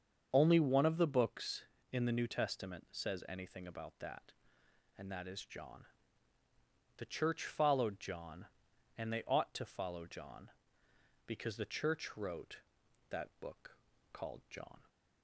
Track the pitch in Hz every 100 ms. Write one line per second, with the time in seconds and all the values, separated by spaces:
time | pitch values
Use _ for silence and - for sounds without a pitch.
0 | _ _ _ 131 160 170 143 135 160 165
1 | 165 131 113 - - - - _ _ 127
2 | 120 117 120 - 110 - 95 87 _ -
3 | 107 95 - 92 90 95 90 82 78 _
4 | 82 - - _ _ _ _ _ _ -
5 | 98 92 90 98 - - 71 57 - _
6 | _ _ _ _ _ _ _ _ _ -
7 | 117 - 160 160 - - 151 135 113 101
8 | - 85 85 82 101 _ _ _ _ -
9 | 113 113 - 139 - - 113 - 92 87
10 | 82 - 73 57 - _ _ _ _ _
11 | _ _ - 113 117 107 104 - 151 160
12 | - - 101 85 - - _ _ _ _
13 | _ 87 78 _ 78 - - - _ _
14 | _ - 76 58 _ - - - - _
15 | _ _